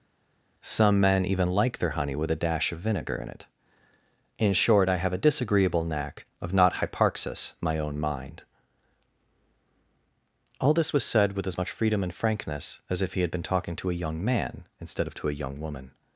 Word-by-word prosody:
Some 105 -2 +5
men 95 -1 +4
even 90 -1 0
like 105 +7 0
their 85 - -1
honey 70 -4 -3
with 80 +2 -2
a - - +2
dash 80 0 -1
of 85 - -8
vinegar 110 +2 -3
in - - -8
it. - - -15 0.9
In 105 -3 +2
short, 100 0 +5
I 95 - +2
have 90 +1 -2
a - - -1
disagreeable 100 - +2
knack 75 -3 -6 0.2
of 90 +1 -6
not 90 -2 +5
hyparxis - - +1
my 80 -1 -1
own 75 -1 -4
mind." 75 -3 -5 2.2
All 145 +4 +4
this 160 -1 0
was 145 -4 +3
said 100 -3 +4
with 100 -1 -4
as 90 - -3
much 90 0 -3
freedom 110 -3 0
and 90 -1 -5
frankness 105 -11 -2
as 90 - 0
if 95 - -2
he 95 - -1
had 90 - 0
been 85 0 -4
talking 90 -2 -2
to 95 - -3
a 85 0 -4
young 80 +2 -5
man 120 +3 -2 0.2
instead - - -4
of - - -10
to - - -4
a 75 - -1
young 70 -1 -7
woman. 70 -4 -9
90 Hz, 195 wpm, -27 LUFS, 80-100 Hz, 2.2 s, Some